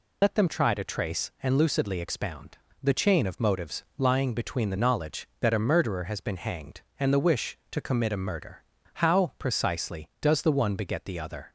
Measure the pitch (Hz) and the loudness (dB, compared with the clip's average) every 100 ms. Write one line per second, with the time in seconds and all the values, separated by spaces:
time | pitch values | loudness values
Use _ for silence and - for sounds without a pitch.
0 | _ _ 202 - 185 - 135 104 95 - | _ _ 2 4 0 4 2 2 -2 -2
1 | 85 90 - _ 131 135 160 - 110 90 | -2 -4 -6 _ 0 2 2 2 -2 -2
2 | 85 - 98 76 76 - _ _ 135 - | -4 -4 -6 -6 -16 -20 _ _ 0 2
3 | 208 185 98 - 110 92 82 - _ - | 4 4 2 0 0 2 -4 -10 _ -2
4 | 131 131 135 110 - 131 107 95 123 110 | 2 2 0 -2 -4 -2 0 2 2 0
5 | 78 - - _ 120 107 110 170 131 92 | -4 -10 -14 _ 0 2 2 2 2 -2
6 | 87 87 - 92 117 85 76 - _ _ | -4 -6 -4 -6 -6 -6 -10 -16 _ _
7 | 135 139 165 131 - - _ - - 123 | 2 4 2 0 -2 -12 _ -8 -2 0
8 | 113 98 95 80 - - _ _ _ - | 0 0 -4 -6 -10 -18 _ _ _ 0
9 | 160 185 180 _ 127 - 95 85 - 80 | 2 4 2 _ -4 0 -2 -2 -6 -8
10 | 78 _ 147 151 165 135 110 98 98 90 | -10 _ 2 2 2 2 0 -2 -2 -4
11 | - 87 78 76 - | -4 -6 -6 -10 -12